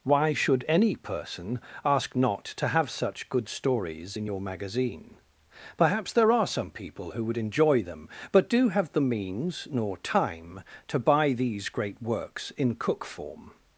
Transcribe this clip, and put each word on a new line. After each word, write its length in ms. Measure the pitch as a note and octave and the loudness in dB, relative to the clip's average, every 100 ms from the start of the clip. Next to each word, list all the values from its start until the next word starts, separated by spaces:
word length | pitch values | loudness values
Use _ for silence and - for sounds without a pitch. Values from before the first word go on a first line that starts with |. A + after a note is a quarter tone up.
Why 300 | C3+ C#3+ D#3 | 4 4 4
should 320 | D3+ - C3 | 2 2 2
any 300 | C3+ D#3+ A3 | 4 4 4
person 640 | B2 - F2 D#2 - F2+ B2 - - | 0 -6 -6 -6 -10 -6 -8 -8 -4
ask 300 | C#3+ C#3 - | 0 2 2
not 300 | B2 B2+ G2+ | 2 2 0
to 240 | - - C3 | -8 -4 0
have 200 | D#3+ C#3+ | 0 0
such 400 | - A2 - - | -2 -4 -4 -4
good 200 | B2+ G#2 | -4 -4
stories 680 | - C3+ B2 F2 D#2+ F2+ | -4 0 0 -2 -8 -8
in 120 | G#2+ | -6
your 160 | G#2+ G2 | -4 -4
magazine? 800 | G2 F#2 G2 A2+ B2+ D#2+ - - _ _ _ - - - | -6 -6 -4 -2 -2 -4 -16 -20 _ _ _ -20 -20 2
Perhaps 360 | D#3+ G#3 F#3+ | 2 2 0
there 200 | A#3+ A3 | 4 4
are 160 | A#3+ E3 | 4 0
some 240 | - F#2 | -2 -6
people 400 | - F2 - F2+ | -8 -12 -10 -8
who 120 | A#2+ | -4
would 140 | A2+ A#2 | -4 -2
enjoy 460 | A2 A#2 D#3 C3 | -2 2 4 4
them, 240 | F2 D#2+ D2+ - - | 2 -10 -14 -16 4
but 180 | G3 D3+ | 4 6
do 200 | A#3+ B3+ | 4 4
have 220 | F#3 E3+ | 2 0
the 80 | D#3+ | 2
means 680 | C3+ A2+ F#2+ G2 F3 - - | 2 0 -2 -4 -4 -6 -4
nor 260 | C3+ G#2 F#2 | -2 -2 -4
time 680 | - G#3 C3 E2 E2 F#2+ - - - | 0 2 2 -4 -12 -16 -16 -20 -4
to 100 | C#3 | 0
buy 340 | C3+ D3 D3+ | 4 4 4
these 360 | A#2+ B2+ G2+ G2 | 2 0 -2 -6
great 340 | - G#2 - | -4 -4 -4
works 480 | A#2 G#2 D#2+ - - | -4 -2 -4 -10 -12
in 220 | - B2+ | -2 -2
cook 300 | A2+ - - | 0 -2 -4
form. 480 | - - D2+ D2+ D#2 - _ | -6 -10 -12 -12 -18 -20 _